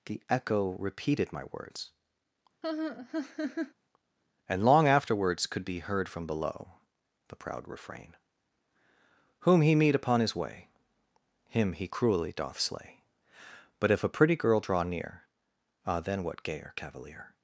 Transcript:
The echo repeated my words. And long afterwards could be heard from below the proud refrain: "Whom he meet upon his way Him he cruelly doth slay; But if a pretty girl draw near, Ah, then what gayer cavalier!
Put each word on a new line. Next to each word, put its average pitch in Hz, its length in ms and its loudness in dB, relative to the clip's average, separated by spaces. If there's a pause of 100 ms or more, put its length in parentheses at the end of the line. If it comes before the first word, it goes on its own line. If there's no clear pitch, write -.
The 107 240 -8
echo 104 420 0
repeated 98 600 -2
my 69 200 -8
words. - 400 -12 (2500)
And 98 160 0
long 147 240 8
afterwards 101 580 2
could 95 180 -6
be 90 160 -6
heard 98 280 -2
from 85 180 -8
below 78 460 -6 (560)
the - 80 -16
proud - 320 -10
refrain: - 480 -16 (1200)
"Whom 175 220 6
he 156 140 6
meet 151 200 6
upon 123 240 4
his 110 160 0
way 71 340 -8 (800)
Him 104 260 0
he 90 140 -6
cruelly 90 440 0
doth - 280 -8
slay; - 440 -8 (760)
But 104 120 2
if 101 120 2
a 101 60 0
pretty 160 260 4
girl 113 240 4
draw 90 240 0
near, 87 400 -6 (600)
Ah, 90 140 -2
then 95 240 -4
what 80 200 -8
gayer 76 320 -8
cavalier! 71 580 -14 (100)